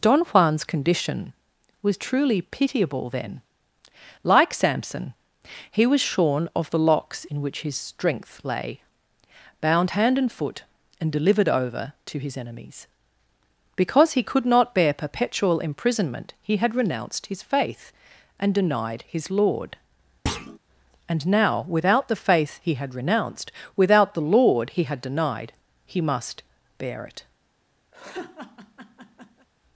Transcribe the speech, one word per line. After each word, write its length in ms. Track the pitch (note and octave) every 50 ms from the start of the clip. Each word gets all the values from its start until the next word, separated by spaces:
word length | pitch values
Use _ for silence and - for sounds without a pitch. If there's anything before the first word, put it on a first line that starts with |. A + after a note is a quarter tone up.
Don 220 | - G#3+ C4 D#4 E4+
Juan's 400 | - - G3 E3+ D#3 D3+ D3+ -
condition 680 | - - D3+ C3+ E3 F3 - - - C3+ - G2 - - _ _ _ _ _ _ _ _ _ -
was 120 | G3+ F#3+
truly 460 | - - - - C4 D4 C#4 A3+ F3+
pitiable 720 | - _ - - C#4 C4+ - B3+ F#3 C#3+ C#3+ C3 C3 A#2+
then. 320 | A#2+ B2+ - - G2 C3 _ _ _ _ _ _ _ _ _ _ _ - - - - _ _
Like 300 | E3+ F#3+ B3 E4 - -
Samson, 580 | - - D#3 C3 C3 A2+ - - - B2 C3 - _ _ _ _ _ _ - - - - -
he 160 | - G#3 A3+
was 140 | B3 C#4+ C4+
shorn 480 | - - - - F3 D3+ C#3 D3 E3+ E3+ _
of 140 | E3+ D#3+ -
the 80 | - D#3+
locks 480 | D#3+ D#3+ D#3 - - _ - - -
in 180 | - D3 D3
which 200 | C#3+ C#3+ - -
his 140 | - D3+ C#3
strength 640 | - - - - - - F3 C3+ A2+ - - - - -
lay, 380 | C#3 A#2+ B2 B2+ B2 A#2 - _ _ _ _ _ _ _ _ _ _ _ - - - _ _
bound 320 | - D#3 E3 E3+ F#3 F3+
hand 280 | - G3 G#3+ B3 C4
and 120 | C4+ C4 A#3+
foot, 340 | - - D3+ B2+ - - - _ _ _ _ _ _ _
and 100 | E3 D#3+
delivered 380 | C#3+ D3 D3+ F3+ G3+ G3+ F#3+
over 460 | E3 B2 C3 B2+ B2 A2+ A#2+ A2 C3+ - _ _
to 100 | - -
his 180 | C#3+ C3 C#3+ -
enemies. 520 | C3+ A#2+ A#2+ A#2 A#2+ - - - - - _ _ _ _ _ _ _ _ _ _ _ _ _ _ _ _ _ _
Because 360 | - F#3 - - C4+ D#4+ D#4+ -
he 100 | C4 -
could 200 | - - C4+ A#3
not 300 | B3 A#3+ B3 A#3+ A#3+ _
bear 180 | G3 E3+ D3+
perpetual 680 | D3 - D#3 C#3+ - - B3 - - - G#3+ F#3 E3+ D#3
imprisonment 760 | - D#3 C#3+ - - A#3+ A#3+ - F#3 C#3 A#2 A2+ A2 - _ _
he 160 | _ - G#3+
had 180 | F#3 A3+ A#3+ A3+
renounced 520 | B3 A#3+ F3+ C3 A2+ A2+ - - - -
his 140 | - G3 -
faith, 520 | - _ - C#4 A#3+ A#2+ - - - - _ _ _ - - - _ _ _
and 160 | _ G3+ G3+ F#3+
denied 520 | G3+ F#3+ E3 C#3 A#2 A2+ A2+ A#2 - -
his 220 | _ - E3 D3 -
Lord. 480 | F#3+ G3+ G#3 G3 C3 G2+ F#2 - - _ _ _ _ _ _ _ _ _ _ - - - - - - - _ _ _ _ _ _ _ _ _ -
And 160 | E3+ D#3 C3+
now, 400 | F3+ G3+ G#3+ A3 D#3+ A#2 G#2+ A#2
without 400 | F3 E3+ D#3+ E3 F#3 G#3 C4 C#4
the 80 | - A3+
faith 440 | - - - F#3 E3 D3+ C#3+ - -
he 140 | _ F3 D3
had 180 | A#2+ C#3+ C3+ B2+
renounced, 580 | B2+ A#2+ D3+ G#3 A3+ D3+ G#2+ A2+ - - - _ - - - _
without 380 | - F#3+ F3+ G#3 G#3 G3+ - -
the 80 | E3+
Lord 500 | D3+ D3 F#3+ A#3+ C4 G#3 C3+ A#2+ A2+ -
he 120 | - - D#3+
had 180 | B2 D3+ B2+
denied, 520 | - B2+ C3+ D#3+ D#3+ C#3+ A2+ G#2+ A2+ A#2 _ _ _ _ _ _ _
he 140 | _ - F3+
must 420 | D#3+ D3+ C#3 A#2+ - - - - _ _ _ _ _ _ _
bear 260 | _ C3 B2+ A#2+ A#2 G#2+
it. 220 | - - - - _ _ _ _ _ _ _ _ _ _ _ _ _ _ - - - - - - - - D#4+ B3+ - _ - G3+ _ _ - B3 _ _ _ B3+ _ _ _ C4 _ _ _ C4 _ _ _ _ _ _